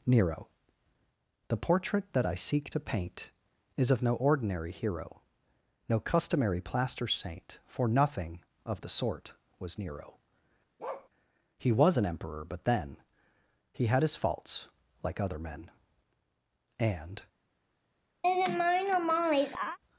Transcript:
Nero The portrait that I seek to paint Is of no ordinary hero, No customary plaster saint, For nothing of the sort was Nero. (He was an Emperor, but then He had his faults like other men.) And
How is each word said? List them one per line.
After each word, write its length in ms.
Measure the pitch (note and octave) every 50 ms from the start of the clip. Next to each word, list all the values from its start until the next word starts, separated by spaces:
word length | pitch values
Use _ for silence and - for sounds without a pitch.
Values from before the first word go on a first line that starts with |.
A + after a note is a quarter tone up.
| _
Nero 420 | B2+ B2 A#2 F#2+ E2 D#2 - - _ _ _ _ _ _ _ _ _ _ _ _ _ _ _ _ _ _ _ _ _
The 80 | A#2
portrait 540 | G#2+ - - E3+ F#3 F3+ - - G3+ - _ -
that 120 | C3 A#2
I 80 | F2+ G2+
seek 380 | - - - - D3 C#3+ -
to 100 | - D3+
paint 520 | - - - G2+ F2 F#2 - - - - _ _ _ _ _ _ _ _ _
Is 160 | - B2+ A#2+
of 100 | C3+ A2
no 140 | B2 A#2+ A#2+
ordinary 560 | - B2+ C#3+ D3+ C#3 A#2+ G2+ F#2+ E2 D#2+ E2+
hero, 520 | - - - G#2+ F2 D#2+ D#2+ - - - _ _ _ _ _ _ _ _ _ _ _ _ _ -
No 100 | A#2 A2
customary 640 | - - - E3+ - - - D3+ B2 G#2 F2+ F2
plaster 480 | - - - B2 B2+ B2+ - - B2 -
saint, 500 | - - - G2+ - - _ - - - _
For 240 | _ - - B2+ A2+
nothing 500 | A2+ C3 C#3+ C#3+ - - E2+ E2 E2+ F2 _ _ _ _ _
of 140 | - G#2 -
the 80 | -
sort 460 | G2+ - - C3 A#2 F2 C#2 _ - - _ _ _ _ _
was 180 | F#2+ F2 -
Nero. 420 | - G2+ E2 C#2+ C#2+ - - - _ _ _ _ _ _ _ _ _ _ _ _ _ - C5 - - - _ _ _ _ _ _ _ _ _ _
(He 140 | _ - B2+
was 260 | A2 A2 D3 F#3 E3+
an 80 | C3 G#2
Emperor, 400 | F2 E2 D#2+ - D#2+ D#2 D2+ D#2
but 200 | E2+ F2 F2 _
then 320 | A#2+ A#2+ G#2 D#2 C#2+ C#2 - _ _ _ _ _ _ _ _ _ _ _ _ _ _
He 140 | _ - B2+
had 160 | G#2+ B2 C3
his 140 | D#3 D3+ -
faults 500 | - - F2 - - _ - - - - - _ _ _ _ _ _ -
like 160 | E2+ E2+ -
other 180 | G#2 F#2 D#2+ D#2
men.) 320 | E2 D#2+ D2+ E2 E2+ F2 _ _ _ _ _ _ _ _ _ _ _ _ _ _ _ _ _ _ _ _ _ -
And 420 | A#2 A2 F#2+ E2 D#2 F2 G2 - - _ _ _ _ _ _ _ _ _ _ _ _ _ _ _ _ _ _ _ - F4+ F#4 F4+ F#4 F4+ F4 F4 E4+ F4 F4+ F#4 F#4+ G4 F#4+ F4+ E4+ E4 D#4+ E4+ E4+ E4 D4+ C#4 C#4+ - - - G#3 D4 F4 - _ _ _